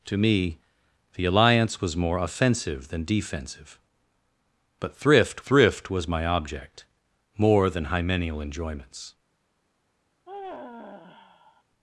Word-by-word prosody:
To 100 Hz, -, -5 dB
me 95 Hz, -6 st, +1 dB, 0.5 s
the 90 Hz, -, -5 dB
alliance 115 Hz, +4 st, +4 dB
was 90 Hz, -5 st, -4 dB
more 85 Hz, 0 st, -2 dB
offensive 90 Hz, -, -2 dB
than 80 Hz, 0 st, -8 dB
defensive, 80 Hz, -9 st, -6 dB, 1.0 s
but -, -, -9 dB
thrift -, -, +4 dB
thrift -, -, +3 dB
was 90 Hz, -3 st, -4 dB
my 80 Hz, -1 st, -3 dB
object 85 Hz, -3 st, -5 dB, 0.5 s
more 105 Hz, -2 st, +4 dB
than 90 Hz, -4 st, -5 dB
hymeneal 85 Hz, -2 st, -3 dB
enjoyments. 75 Hz, -1 st, -11 dB
90 Hz, 95 wpm, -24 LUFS, 80-100 Hz, 1.0 s, alliance